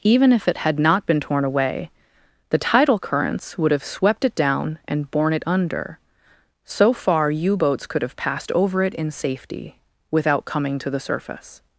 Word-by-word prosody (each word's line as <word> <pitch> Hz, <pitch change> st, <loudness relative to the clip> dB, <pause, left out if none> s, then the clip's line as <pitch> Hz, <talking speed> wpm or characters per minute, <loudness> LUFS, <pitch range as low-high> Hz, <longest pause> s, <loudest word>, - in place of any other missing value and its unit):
Even 250 Hz, +5 st, +6 dB
if 235 Hz, -6 st, +2 dB
it 175 Hz, -, +2 dB
had 155 Hz, -1 st, -1 dB
not 165 Hz, +6 st, +4 dB
been 165 Hz, -3 st, +2 dB
torn 145 Hz, -1 st, -1 dB
away, 135 Hz, -1 st, -2 dB, 0.6 s
the -, -, +3 dB
tidal 255 Hz, -2 st, +4 dB
currents 145 Hz, +3 st, -3 dB
would 155 Hz, -3 st, +2 dB
have 145 Hz, -1 st, +1 dB
swept 210 Hz, +6 st, 0 dB
it 255 Hz, -, 0 dB
down 155 Hz, +1 st, 0 dB
and 145 Hz, -1 st, -4 dB
borne 155 Hz, +1 st, +1 dB
it 155 Hz, -, -2 dB
under 180 Hz, 0 st, -2 dB, 0.7 s
so 210 Hz, +5 st, +4 dB
far 160 Hz, -10 st, +1 dB
U 170 Hz, +7 st, 0 dB
boats 140 Hz, -9 st, 0 dB
could -, -, -3 dB
have -, -, -5 dB
passed -, -, -4 dB
over 190 Hz, +1 st, +1 dB
it 190 Hz, -, -1 dB
in 155 Hz, -1 st, -4 dB
safety 130 Hz, -, -8 dB, 0.3 s
without 155 Hz, -2 st, +1 dB
coming 140 Hz, -2 st, -3 dB
to 140 Hz, -, -5 dB
the 140 Hz, 0 st, -3 dB
surface. 135 Hz, -, -8 dB
155 Hz, 185 wpm, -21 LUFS, 145-190 Hz, 0.7 s, Even